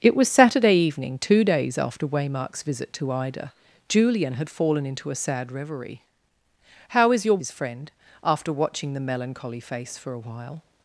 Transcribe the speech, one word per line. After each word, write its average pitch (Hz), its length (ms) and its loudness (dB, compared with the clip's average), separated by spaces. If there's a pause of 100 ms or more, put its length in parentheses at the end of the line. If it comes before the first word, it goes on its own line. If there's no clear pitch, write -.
It 226 140 6
was 262 120 4
Saturday 233 460 6
evening 143 460 0
two 214 240 4
days 139 340 0
after 147 300 -2
Waymark's 139 560 -4
visit 131 300 -6
to 135 180 -6
Ida. 131 400 -6 (360)
Julian 214 460 2
had 143 160 -4
fallen 151 340 0
into 135 280 -8
a 135 40 -4
sad 127 360 -4
reverie. 135 500 -12 (880)
"How 233 220 6
is 233 120 2
your 208 160 4
his 131 120 -8
friend, 127 400 -8 (320)
after 156 300 0
watching 147 400 -2
the 139 80 -4
melancholy 127 580 -6
face 120 380 -10
for 131 160 -10
a 120 80 -8
while. 120 420 -12 (220)